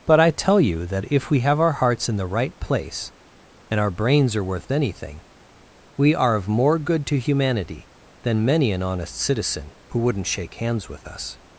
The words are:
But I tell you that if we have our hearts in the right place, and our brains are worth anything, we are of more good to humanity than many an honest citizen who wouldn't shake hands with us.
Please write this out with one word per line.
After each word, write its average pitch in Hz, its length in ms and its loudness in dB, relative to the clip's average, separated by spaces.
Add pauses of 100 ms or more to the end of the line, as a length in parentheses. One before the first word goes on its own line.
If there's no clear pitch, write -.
But 156 140 6
I 165 120 6
tell 202 280 2
you 87 280 2
that 95 240 -2
if 143 180 0
we 139 120 2
have 143 180 2
our 160 140 2
hearts 120 360 0
in 113 60 -2
the 98 100 -2
right 113 340 -4
place, - 520 -4 (580)
and 107 100 0
our 104 120 2
brains 117 440 2
are 104 80 0
worth 92 280 -6
anything, 90 520 -4 (760)
we 147 180 4
are 123 200 2
of 95 120 -4
more 135 320 2
good 156 280 -2
to 143 120 0
humanity 123 720 -2 (320)
than 113 240 0
many 139 260 2
an 92 100 -2
honest 92 360 -4
citizen 101 560 -4 (140)
who 120 120 -2
wouldn't 110 280 0
shake - 280 -6
hands 117 320 -4
with - 180 -16
us. - 340 -14 (180)